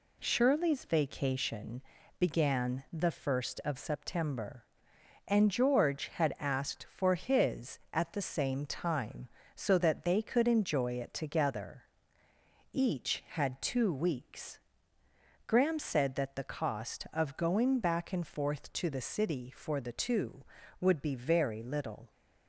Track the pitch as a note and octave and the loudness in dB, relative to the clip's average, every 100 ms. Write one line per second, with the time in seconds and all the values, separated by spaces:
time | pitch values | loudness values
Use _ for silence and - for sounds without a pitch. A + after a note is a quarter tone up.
0 | _ _ - - B3 D4+ E4+ C#4+ - D#3+ | _ _ -4 2 4 4 2 0 2 0
1 | C#3+ - C3+ C3 - G#2+ A2 A#2+ - - | 2 0 0 0 -2 -6 -8 -10 -12 -20
2 | - _ F3+ E3+ C#3+ C3 B2 B2+ - E3 | -20 _ 0 2 2 2 0 -2 -6 -2
3 | E3+ - - B2+ - - D3 C#3 - D3+ | -2 0 -2 0 -2 -4 -6 -4 -4 -6
4 | - F3 D#3 B2+ G#2 A#2+ _ _ _ _ | -4 -2 -2 -2 -6 -10 _ _ _ _
5 | - - - G#3 G#3 - C4 C4+ D3+ C#3 | -20 -20 0 4 4 4 4 6 4 0
6 | - - D#3+ - C#3+ C3+ C#3 - - - | -8 0 0 0 -2 -2 -4 -8 -16 0
7 | F#3 F3+ - C4 C#3 A#2+ A#2+ - - - | 2 2 2 2 2 0 -10 -16 -4 -2
8 | E3+ G#3 - - C3+ C3+ C#3+ - F3 D3+ | -2 -4 -4 -2 0 -2 -4 -4 -2 -2
9 | A2 A#2+ B2 - - - - F#3 D#3+ - | -2 -8 -14 -16 -20 -8 2 4 4 2
10 | F3 F#3+ - A#3+ A#3 A3+ G3 C#3+ B2 B2 | 0 0 2 0 4 2 2 0 0 -2
11 | A#2+ - D3 D#3+ C#3+ A2 F#2 - _ _ | -6 -6 -2 2 2 0 -8 -12 _ _
12 | _ _ _ _ _ _ _ - C4 C#3 | _ _ _ _ _ _ _ 0 0 0
13 | - - - - C#3 B2+ - B3 A3 C3+ | -4 -6 -4 -2 -2 -2 -4 0 2 2
14 | F3 C3 - - - - _ _ _ _ | 2 0 -6 -16 -16 -16 _ _ _ _
15 | _ _ _ _ - A3+ D4 D#4+ - D#3 | _ _ _ _ 2 4 4 0 -2 0
16 | C#3 C3+ C3+ - C3 - D#3 A2 A2+ - | 0 -2 -4 -6 -8 -4 -4 -2 -6 -10
17 | - D#3+ D3+ - E3 G3 B3+ C4 F3+ E3+ | -8 -2 -2 0 0 2 2 2 2 0
18 | - F3+ E3 - C#3+ D3 - - - C3+ | -2 -4 -4 -2 -2 -2 -6 -4 -2 -2
19 | - - G#3 C3+ B2 - - D3 A#2+ - | -6 -4 -2 -2 -6 -12 -4 -2 -4 -6
20 | - A#3 A#2 - - - - - F3+ D#3+ | 0 0 0 -6 -18 -20 -20 0 2 2
21 | D3+ B2+ B2+ E3+ C3+ G#2+ A#2 D3 A#2+ - | 0 -2 2 2 2 -2 -4 -4 -4 -10
22 | - _ _ _ | -14 _ _ _